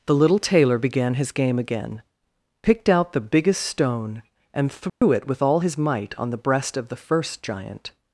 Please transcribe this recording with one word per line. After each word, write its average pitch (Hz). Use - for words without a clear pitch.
The 147
little 156
tailor 135
began 123
his 127
game 127
again, 113
picked -
out 175
the 135
biggest 160
stone, 117
and 139
threw -
it 113
with 135
all 143
his 170
might 135
on 120
the 120
breast 135
of 120
the 120
first -
giant. 98